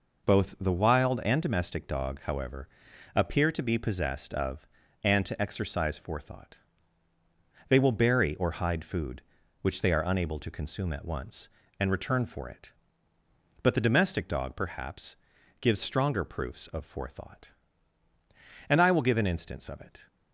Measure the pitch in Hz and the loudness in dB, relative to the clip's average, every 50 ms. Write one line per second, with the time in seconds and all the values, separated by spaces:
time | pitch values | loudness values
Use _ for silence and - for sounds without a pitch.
0 | _ _ _ _ _ - 98 98 95 - - - 95 95 90 87 101 113 123 127 | _ _ _ _ _ 6 6 6 6 2 -4 -2 0 0 2 4 4 6 6 6
1 | 131 127 131 - - 101 123 156 160 151 110 90 87 - - 82 - - 76 67 | 4 2 0 0 0 0 0 2 0 0 0 0 -2 -2 -4 -6 -6 -4 -4 -4
2 | 65 67 69 - - - 71 67 65 62 69 67 67 _ _ _ - - - - | -2 -4 -6 -6 -6 -4 -4 -4 -4 -6 -8 -12 -12 _ _ _ -20 -20 -20 -20
3 | - - _ 101 98 - - 139 147 156 156 - 135 117 117 113 - 113 98 90 | -20 -2 _ 0 0 2 2 2 2 2 0 -2 -2 0 -2 0 0 -2 -2 0
4 | 80 67 67 65 - - - - 69 65 67 - - _ _ _ _ _ _ _ | -2 -2 -2 -6 -8 -6 -4 -2 -2 -4 -6 -8 -16 _ _ _ _ _ _ _
5 | - 104 101 101 92 - 107 - 104 - - - 107 - - 92 80 76 76 - | 2 4 4 4 2 0 -2 -4 -4 -4 -4 -6 -6 -4 -2 -2 -2 -2 -2 -4
6 | _ - 80 76 - - - - - _ - - _ _ _ _ _ _ _ _ | _ -8 -8 -8 -8 -12 -18 -18 -18 _ -20 -20 _ _ _ _ _ _ _ _
7 | _ _ _ _ _ _ _ _ _ _ _ - - _ 131 135 131 135 120 - | _ _ _ _ _ _ _ _ _ _ _ -20 0 _ 4 6 6 4 4 4
8 | 120 120 123 127 98 76 76 - 90 85 - - 90 87 85 82 80 - - 87 | 2 4 4 2 2 0 0 -2 -2 -2 -2 -2 -2 -2 -2 -2 -4 -4 -4 -4
9 | 76 64 64 - _ _ _ _ _ _ _ _ - 95 - - - 95 82 78 | -4 -4 -8 -12 _ _ _ _ _ _ _ _ -2 -2 0 2 2 4 4 4
10 | 78 87 95 95 87 78 78 73 76 82 - - 76 - - - 95 87 73 69 | 2 2 0 0 0 -2 -4 -6 -6 -8 -6 -6 -6 -6 -4 -4 -4 -4 -4 -6
11 | 80 82 82 69 65 - - - - - _ _ _ _ _ _ 98 95 95 92 | -6 -6 -6 -6 -6 -8 -10 -10 -10 -12 _ _ _ _ _ _ 0 0 0 -2
12 | - - 131 127 120 - - - 65 62 - _ - - _ _ _ _ _ _ | 0 -2 0 -2 -2 -2 -6 -10 -10 -12 -14 _ -20 -20 _ _ _ _ _ _
13 | _ _ _ _ _ _ _ _ _ _ _ - - 123 - 123 107 117 117 156 | _ _ _ _ _ _ _ _ _ _ _ 2 2 2 2 4 2 4 4 4
14 | 190 180 - 110 87 - - 69 65 65 - - 98 87 - - 64 69 - - | 4 2 0 -4 -4 -2 -2 -2 -2 -4 -4 -6 -6 -6 -4 -8 -10 -10 -8 -6
15 | - - - _ _ _ _ _ _ _ _ _ - 120 107 - - - - 135 | -8 -8 -8 _ _ _ _ _ _ _ _ _ 0 0 0 0 -2 -2 0 0
16 | 135 143 127 104 76 - - - 65 62 64 - - - - 78 73 - - 69 | 0 0 0 -2 -4 -4 -6 -6 -6 -6 -6 -8 -10 -6 -8 -8 -10 -8 -10 -10
17 | 64 62 - - - - - _ - - _ _ _ _ _ _ _ _ _ _ | -10 -10 -10 -16 -18 -18 -20 _ -20 -20 _ _ _ _ _ _ _ _ _ _
18 | _ _ _ _ _ _ _ _ - - - - - - 143 156 175 185 185 160 | _ _ _ _ _ _ _ _ -20 -20 -20 -20 -2 2 4 6 6 6 4 4
19 | 120 127 117 113 107 92 87 80 - - 67 - - - 76 - - - _ - | 4 4 2 4 2 0 0 -2 -4 -8 -8 -8 -8 -10 -10 -12 -16 -20 _ -20
20 | - _ _ _ _ _ | -20 _ _ _ _ _